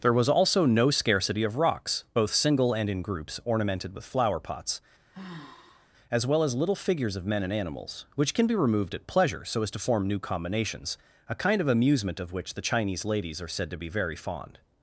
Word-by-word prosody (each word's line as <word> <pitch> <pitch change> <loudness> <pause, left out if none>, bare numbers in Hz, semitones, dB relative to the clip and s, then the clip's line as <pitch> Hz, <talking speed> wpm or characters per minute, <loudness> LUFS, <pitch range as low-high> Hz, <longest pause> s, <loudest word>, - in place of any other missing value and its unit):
There 120 0 +5
was 125 +3 +4
also 185 +4 +5
no 120 +1 +5
scarcity 105 -6 +2
of 110 +2 -2
rocks, 165 +1 +1
both 110 -3 +2
single 135 -5 +4
and 110 -1 -1
in 95 -3 -3
groups, 85 -5 -6
ornamented 105 -5 -1
with - - -12
flower - - 0
pots, - - -5 1.3
as 120 +1 +1
well 155 +3 +3
as 135 -6 0
little 175 +8 +1
figures 135 - -1
of 95 -2 -7
men 105 0 -1
and 95 +1 -3
animals, 85 -11 -6
which 145 0 +1
can 230 -1 +4
be 230 - +1
removed 105 - +1
at - - -9
pleasure, 185 -6 +2
so 115 - -2
as 105 - -3
to 110 - -7
form 100 -2 0
new 100 0 -1
combinations, 95 +4 -4 0.3
a - - -5
kind 205 +1 +2
of 145 - -1
amusement 120 - +3
of 90 0 -8
which 90 -2 -6
the - - -7
Chinese 100 -7 -1
ladies 100 -7 -3
are 85 - -8
said 80 - -4
to 90 - -7
be 85 +1 -9
very - - -3
fond. - - -9
110 Hz, 210 wpm, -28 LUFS, 95-140 Hz, 1.3 s, There